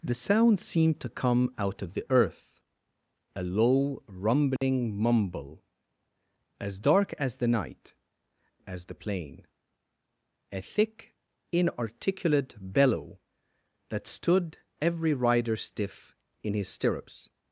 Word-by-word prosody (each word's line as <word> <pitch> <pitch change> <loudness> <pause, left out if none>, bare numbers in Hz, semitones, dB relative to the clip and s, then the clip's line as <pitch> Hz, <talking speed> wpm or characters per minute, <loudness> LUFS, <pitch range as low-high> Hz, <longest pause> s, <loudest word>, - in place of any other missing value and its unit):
The 120 - -1
sound 210 - +4
seemed 160 -3 +1
to 125 - -5
come 125 +1 +1
out 100 -1 -3
of 90 -2 -8
the - - -4
earth, 130 -2 +2 0.8
a 95 - -5
low, 125 +9 +2
rumbling 125 +2 0
mumble, 100 -10 0 1.0
as 100 -1 -6
dark 195 - +4
as 130 -5 -1
the 120 - -1
night 110 - -2 0.7
as 90 -2 -9
the - - -11
plain, 90 -10 -7 1.1
a 95 - -4
thick 220 - -2 0.4
inarticulate 150 - 0
bellow 95 - +2 0.7
that - - -5
stood 175 -2 0 0.2
every 165 0 +1
rider 120 -4 +2
stiff 100 -2 -7 0.3
in 105 -1 -3
his 100 -3 -2
stirrups. - - -3
120 Hz, 115 wpm, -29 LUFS, 100-150 Hz, 1.1 s, sound